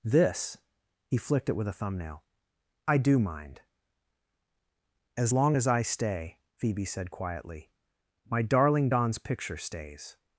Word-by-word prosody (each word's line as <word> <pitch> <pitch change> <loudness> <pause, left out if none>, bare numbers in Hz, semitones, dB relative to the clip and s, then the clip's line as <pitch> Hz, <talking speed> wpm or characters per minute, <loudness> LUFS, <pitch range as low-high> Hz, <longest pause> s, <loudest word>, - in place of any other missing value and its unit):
This," 110 - +3 0.5
he - - +1
flicked 135 +2 -1
it - - +1
with 110 -1 -3
a 100 - -4
thumbnail, 90 -7 -7 0.6
"I 150 -2 +5
do 140 0 +5
mind." 75 - -5 1.5
"As 120 0 +2
long 140 +3 +4
as 130 - +2
I 120 -1 +4
stay," 100 -8 -3 0.2
Phoebe 105 -4 -2
said 95 0 -6
quietly, 85 -3 -9 0.6
"my 115 0 +1
darling 135 +4 +4
Don's 120 -3 +2
picture - - -6
stays." 75 -3 -10
110 Hz, 135 wpm, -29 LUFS, 85-125 Hz, 1.5 s, I